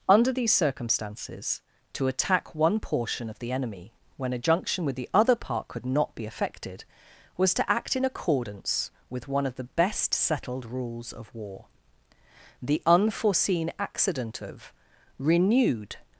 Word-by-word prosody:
Under 230 +7 +7
these 240 -3 +3
circumstances, 115 - 0 0.3
to 135 - -1
attack 175 +7 +1
one 160 +8 +3
portion 120 - -3
of 110 - -12
the 120 0 -6
enemy, 115 -6 -5 0.2
when 130 -2 -3
a 125 - -3
junction 165 +5 +1
with 135 -3 -2
the 125 -1 -7
other 230 +5 +6
part 115 - -5
could - - -9
not 140 +4 0
be 110 - -6
effected, 110 - -6 0.5
was 185 0 +4
to - - 0
act 235 - +1
in 260 - 0
accordance 130 - -1 0.2
with 125 +1 -7
one 140 0 0
of 130 -1 -5
the 130 - -7
best 170 - +1
settled 130 -5 -1
rules 120 -1 -6
of 115 0 -15
war. 105 -4 -10 1.0
The 145 +5 0
unforeseen 185 -2 +3
accident 145 - -1
of - - -12 0.5
renewed 170 - +3
135 Hz, 150 wpm, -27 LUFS, 120-185 Hz, 1.0 s, Under